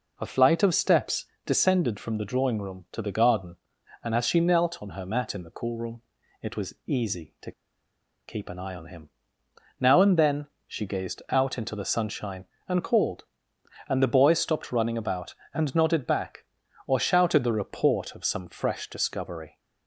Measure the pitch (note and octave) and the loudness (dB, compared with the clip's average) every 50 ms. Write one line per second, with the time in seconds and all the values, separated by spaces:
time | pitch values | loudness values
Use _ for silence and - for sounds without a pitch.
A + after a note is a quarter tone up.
0 | _ _ _ _ A2 - - - B2+ C#3 E3 - - F#3+ F3 - - - F3+ D3+ | _ _ _ _ -8 -4 2 4 6 6 6 4 2 0 2 0 2 4 4 2
1 | - - - - - _ _ _ _ - C3+ - - F#3 F#3+ F#3 D#3+ B2 G#2 - | 2 -2 -8 -8 -8 _ _ _ _ -2 0 2 2 2 2 2 2 0 -2 -4
2 | - A#2+ A2 G#2 G#2 G2+ B2 C3 C3+ C3 A2+ G#2+ G2+ G2 F#2 F#2 F2+ _ - - | -6 -6 -4 -4 -4 -2 -2 0 0 0 -2 -2 -4 -6 -8 -10 -14 _ -8 -4
3 | G2+ G#2 F#2 A2+ A2+ B2+ A#2 G2+ F2+ F2 F2 _ _ _ _ _ _ _ - - | -4 -2 2 4 4 4 4 2 -2 -10 -14 _ _ _ _ _ _ _ -20 -8
4 | - - A#2 A#2 A#2+ - - E3+ E3+ F3 F3+ E3+ F3 E3+ - - G#2+ G2+ E2 F#2+ | -4 -2 -2 0 0 2 2 2 4 4 4 2 2 0 -4 -8 -10 -8 -6 -8
5 | F#2 F#2 G#2+ B2 A#2+ - - F#2+ F2+ G2 _ - - A#2+ A#2 A2+ A#2 A#2 A#2 A#2 | -6 -2 -2 -2 -2 -2 -6 -8 -8 -8 _ -6 -4 -4 -4 -4 -6 -6 -8 -10
6 | _ _ _ _ _ _ _ _ - A2 - A2 G2 - - _ _ - C#3+ B2+ | _ _ _ _ _ _ _ _ -8 -6 -4 -4 -6 -6 -8 _ _ -2 0 0
7 | A#2 G2+ F#2+ F2+ D#2+ - _ _ - - - _ _ _ _ _ _ _ _ _ | 0 0 -2 -6 -8 -12 _ _ -12 -12 -12 _ _ _ _ _ _ _ _ _
8 | _ _ _ _ _ - - G#2+ G2 - F#2 F2+ F#2 F#2+ F#2 F2 D#2+ D#2 F2+ E2 | _ _ _ _ _ -6 -6 -6 -6 -4 -8 -6 -6 -6 -8 -8 -10 -12 -12 -14
9 | D#2 - _ _ _ _ _ _ _ _ _ - _ _ _ _ C3 B2+ C3+ D#3+ | -14 -18 _ _ _ _ _ _ _ _ _ -20 _ _ _ _ 4 6 6 6
10 | G3 G3+ F#3 D#3+ D#3 D3 C#3+ D3 D3+ _ _ _ _ _ - - A2 G2+ G#2 F#2+ | 6 6 6 6 4 4 2 -2 -6 _ _ _ _ _ -6 -6 -4 -2 -2 -4
11 | F#2+ F2+ - - - - - C3+ C3+ C3+ - - A2 - A2 G2+ F#2 - - A#2 | -2 -4 -8 -10 -6 0 0 0 2 0 -2 -4 -6 -4 -4 -4 -4 -2 -2 -2
12 | A2 G#2 - - - G2+ F#2+ F#2 F#2 _ _ _ _ - F3+ F#3 - - A#3+ A3 | -2 -2 -4 -6 -6 -6 -6 -8 -12 _ _ _ _ -2 -2 -2 0 2 2 2
13 | D#3+ G#2 F2+ - _ _ _ _ _ _ _ _ _ _ - - - - C3+ C3+ | 2 0 -4 -8 _ _ _ _ _ _ _ _ _ _ -20 -20 -4 -2 2 2
14 | C3+ B2+ B2 C3 C3+ D3+ E3+ D#3+ - - D#3+ - - - B2+ A#2 A2+ A#2 A#2 A#2 | 2 4 6 6 6 6 4 2 0 -4 -4 -4 -4 -4 0 0 0 0 -2 -4
15 | G#2 G#2 F#2 F2+ F2+ - - _ - - - D3 D#3+ C#3 C3 E3 D#3+ D#3 E3 D3+ | -2 -4 -4 -4 -6 -10 -16 _ -20 -8 -2 -2 -2 0 2 2 2 4 2 0
16 | B2 - D3+ A#2+ F#2 - _ - _ _ _ _ _ _ _ - - - C3+ B2+ | 0 -2 -2 -2 -2 -8 _ -20 _ _ _ _ _ _ _ -20 -2 -2 0 0
17 | - - - F3+ F3+ F3 - D3 A#2+ A#2+ A2 G#2+ G2 _ - - - D3 A#2+ G2 | 2 2 4 4 4 4 4 2 2 2 0 0 -2 _ -4 0 2 2 2 2
18 | - - - F#2+ - - - G2 F2+ - - - - A#2+ G#2 - - - G#2 G2 | -4 -8 -14 -8 -8 -6 -6 -6 -8 -8 -8 -4 -2 -2 -2 -4 -10 -12 -6 -6
19 | - - - G2+ F2+ F#2 F2 E2 D#2+ D#2+ _ _ _ _ _ _ _ | -6 -4 -4 -6 -6 -6 -8 -10 -10 -12 _ _ _ _ _ _ _